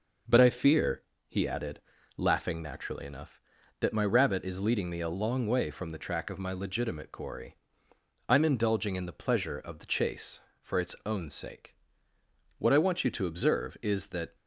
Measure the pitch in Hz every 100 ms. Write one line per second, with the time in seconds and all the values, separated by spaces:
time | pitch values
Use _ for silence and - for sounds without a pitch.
0 | _ _ - 117 127 - 139 156 71 -
1 | _ _ _ 104 71 69 73 73 _ _
2 | _ - 90 82 - 82 78 67 - 76
3 | 71 69 - - _ _ _ _ 117 110
4 | 104 113 135 95 92 92 101 113 90 85
5 | 82 92 110 127 110 127 78 - 87 80
6 | - 85 - 90 92 92 98 113 117 78
7 | - - 71 62 62 _ _ _ _ _
8 | _ _ - 139 160 120 113 110 104 92
9 | 87 - - 117 87 73 - 78 - -
10 | 101 57 - - _ _ - 92 87 -
11 | 104 107 80 - 62 - - _ _ _
12 | _ _ _ _ _ _ 113 139 185 175
13 | 127 - 90 80 131 87 65 - 104 101
14 | - 87 82 _